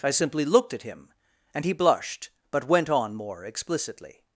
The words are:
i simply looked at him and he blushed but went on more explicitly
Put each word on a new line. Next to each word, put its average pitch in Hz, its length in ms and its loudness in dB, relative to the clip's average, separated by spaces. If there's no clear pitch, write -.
i 139 80 0
simply 151 340 0
looked 208 280 4
at 117 100 -10
him 80 260 -14
and 147 120 -4
he 185 80 0
blushed - 560 2
but 139 180 -2
went 160 220 4
on 117 260 0
more 101 300 -10
explicitly 113 800 -8